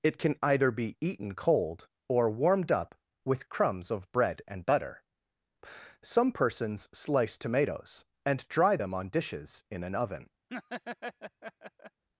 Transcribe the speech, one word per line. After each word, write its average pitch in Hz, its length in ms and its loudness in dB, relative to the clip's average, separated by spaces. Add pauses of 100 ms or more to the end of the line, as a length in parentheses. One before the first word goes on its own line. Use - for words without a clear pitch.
It 156 140 2
can 151 240 2
either 135 300 4
be 113 280 -4
eaten 104 360 -4
cold, 90 520 0 (200)
or 120 240 4
warmed 170 400 2
up 92 240 0 (300)
with 131 240 -2
crumbs 95 420 -2
of 101 220 -4
bread 104 340 2
and 95 180 -10
butter. - 380 0 (960)
Some - 300 2
persons 110 640 -2
slice 131 440 0
tomatoes, 117 680 -2 (200)
and 139 220 -2
dry 185 300 4
them 98 180 -4
on 95 160 -4
dishes 87 600 -6
in 90 120 -6
an 92 120 -6
oven. 98 340 -4 (1900)